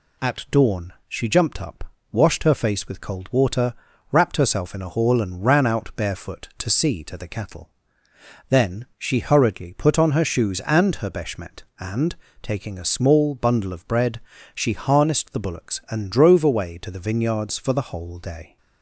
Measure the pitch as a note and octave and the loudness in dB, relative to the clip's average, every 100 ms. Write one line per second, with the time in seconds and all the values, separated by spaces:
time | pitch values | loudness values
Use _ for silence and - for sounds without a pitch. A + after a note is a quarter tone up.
0 | _ _ B2+ - - C#3+ B2+ F#2 F2 - | _ _ -6 -6 0 4 4 2 -8 -16
1 | _ - A2+ E3+ E3 - F2+ - - _ | _ -6 2 2 2 -4 -12 -10 -12 _
2 | _ G#2+ D#3 - D#3 C#3+ A2 G2+ - F#2+ | _ 2 4 4 2 2 0 -2 -6 -10
3 | - F#2+ F#2 B2+ C3+ - A#2+ - _ _ | -8 -8 -2 0 2 2 -2 -4 _ _
4 | _ D3 F3 - C#3 G2+ F2+ G2 F#2 A2+ | _ 0 2 0 0 0 -6 -8 -6 -2
5 | A#2 B2 F#2+ F2+ G#2 C#3+ B2+ A2+ - - | 2 2 0 -2 2 2 2 -2 -6 -4
6 | G#2 F#2+ - F2 - _ - - D#3+ F2+ | -4 -4 -8 -12 -16 _ -4 0 0 -2
7 | D2+ F2+ E2+ A2+ G#2 D#2+ D#2+ _ _ _ | -8 -12 -10 -10 -10 -12 -18 _ _ _
8 | _ _ - - _ C3+ G2+ F#2 B2+ _ | _ _ -20 -20 _ 2 2 -4 -14 _
9 | - B2 - D3 A#2+ - F2 - D3 D3+ | -2 -2 4 4 4 0 -14 0 2 4
10 | D#3+ C#3+ D#3+ - G#2+ F#2+ - D#3 G3 - | 2 2 0 0 0 -2 0 2 2 -2
11 | G2+ F2 - - E2 - - _ F2+ G#2 | -6 -6 -8 -12 -14 -16 -20 _ -6 -2
12 | E3 - _ - - G#2 A2 F#2 E2+ - | -2 -4 _ -14 -8 -6 -6 -8 -8 0
13 | B2+ D3+ D3 C3+ A#2+ A#2+ F#2+ F2+ - A#2 | 4 6 4 0 0 0 -2 -8 -2 0
14 | B2 A2+ - - - - - G#2 - C#3+ | 0 -4 -16 -20 -20 -6 -4 -4 2 4
15 | D3+ D3 - B2+ F#2+ E2+ - - - A2 | 4 0 -4 -6 -6 -8 -12 -14 -8 -6
16 | G2 A2 D#3+ F3+ D3+ A2+ F2+ E2+ - F#2 | -2 4 6 8 4 0 -4 -8 -10 -8
17 | G2 A2+ A2+ A2 G#2 - - C3 - E2+ | -2 0 0 -2 -4 -4 -2 -2 -2 -8
18 | E2+ E2+ F2+ D#2+ D#2+ _ _ _ | -10 -10 -10 -12 -16 _ _ _